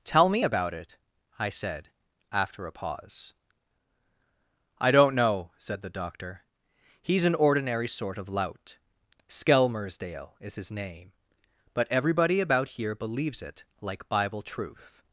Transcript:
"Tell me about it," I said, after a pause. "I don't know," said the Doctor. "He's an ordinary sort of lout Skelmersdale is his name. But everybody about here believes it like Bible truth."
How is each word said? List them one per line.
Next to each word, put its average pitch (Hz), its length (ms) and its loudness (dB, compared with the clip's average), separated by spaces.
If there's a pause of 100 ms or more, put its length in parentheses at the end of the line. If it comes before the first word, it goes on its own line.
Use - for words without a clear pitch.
"Tell 170 260 6
me 214 160 2
about 92 300 0
it," 85 240 -14 (420)
I 107 100 -2
said, 85 400 -4 (420)
after 98 360 -2
a 80 40 -8
pause. - 640 -10 (1500)
"I 127 120 4
don't 139 240 6
know," 104 420 2
said 98 240 -6
the 98 80 -10
Doctor. 90 540 -10 (580)
"He's 180 240 0
an 170 100 4
ordinary 139 520 2
sort 98 300 -4
of 101 120 -10
lout 95 480 -6 (520)
Skelmersdale 104 1120 0
is 107 140 -10
his 101 160 -8
name. 95 420 -10 (600)
But 120 160 0
everybody 165 500 2
about 135 280 2
here 107 260 -4
believes 117 480 -4
it - 200 -14 (180)
like 98 280 -8
Bible 104 320 0
truth." - 600 -10 (100)